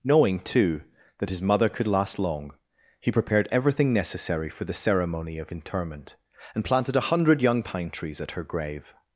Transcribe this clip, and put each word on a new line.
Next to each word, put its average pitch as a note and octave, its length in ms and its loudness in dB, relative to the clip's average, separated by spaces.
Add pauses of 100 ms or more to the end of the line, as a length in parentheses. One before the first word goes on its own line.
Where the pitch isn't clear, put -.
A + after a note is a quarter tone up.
Knowing, B2+ 360 4
too, F2 420 2 (380)
that G2 100 -2
his F#2 120 -4
mother G2+ 280 4
could G#2+ 180 -2
last G2 300 0
long, D2+ 360 -4 (460)
he - 120 -2
prepared G#2+ 400 2
everything C3+ 420 2
necessary E2+ 560 0
for - 160 -8
the F2 80 -6
ceremony E2+ 640 0
of D#2+ 140 -10
interment, D#2+ 640 -8 (400)
and A2 100 -2
planted B2+ 300 0
a C3 60 4
hundred D#3+ 400 2
young A#2+ 220 2
pine F2 260 -6
trees D#2 320 -8
at D2+ 100 -8
her F2 120 -6
grave. D2+ 500 -8 (220)